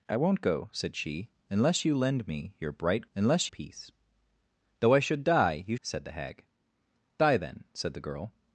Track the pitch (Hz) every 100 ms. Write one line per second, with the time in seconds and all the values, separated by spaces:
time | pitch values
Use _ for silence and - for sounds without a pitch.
0 | - 110 165 196 - 73 - - 87 -
1 | 80 78 113 _ _ 101 139 180 160 139
2 | 131 135 104 78 95 _ 78 73 82 101
3 | - 98 107 170 - - 76 - - _
4 | _ _ _ _ _ _ _ _ 117 135
5 | 139 151 143 165 92 76 92 117 - 73
6 | 73 78 67 - _ _ _ _ _ _
7 | _ - 151 120 87 - - - 87 73
8 | 73 71 107 _ _